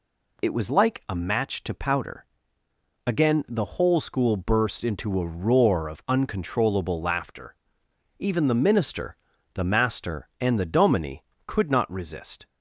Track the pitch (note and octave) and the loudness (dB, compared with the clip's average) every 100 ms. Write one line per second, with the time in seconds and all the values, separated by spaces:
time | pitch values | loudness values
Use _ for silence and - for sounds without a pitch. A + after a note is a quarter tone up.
0 | _ _ _ _ A2+ G2 G#2+ D3+ A3+ - | _ _ _ _ -2 -2 0 2 2 -2
1 | - F2+ F2 G#2+ C3+ - - - C#3 C#3 | -6 -4 -2 -2 -4 -8 -8 -6 -2 -2
2 | C#2+ G1+ _ _ _ _ _ _ _ _ | -2 -12 _ _ _ _ _ _ _ _
3 | - A2+ D#3 D3+ - A2+ G#2 - F3+ E3+ | -4 2 2 2 0 -4 -4 0 2 2
4 | - - A#2+ G#2 F2 A2 A2 - A#2+ G#2 | 0 0 0 0 2 2 2 -2 -4 -4
5 | G#2+ F#2+ E2+ E2+ G2+ B2+ A#2 F2 D#2 D#2+ | -2 -2 -4 -4 2 4 6 4 -2 -8
6 | - C3 C3+ G2 - - A2 G2 F2+ E2 | -2 -2 -2 -6 -6 0 2 2 -2 -2
7 | E2+ F2 - - B1 _ _ _ _ _ | -2 -2 -6 -16 -18 _ _ _ _ _
8 | _ _ G3+ F3 C#3+ A#2+ E3 G#3+ D3+ - | _ _ -2 2 2 4 4 4 0 -6
9 | B1 - _ _ _ - F2+ G#2+ B2 - | -10 -12 _ _ _ -4 0 0 0 -2
10 | F2+ D2+ - _ B2 A#2 F2 D3 G3 G#2+ | -6 -8 -10 _ 0 0 0 4 4 2
11 | D2 C2+ _ _ - - E3 C3 - F#2+ | -2 -10 _ _ -4 -2 2 0 0 -6
12 | D#2+ D2+ - - - _ | -8 -10 -10 -12 -12 _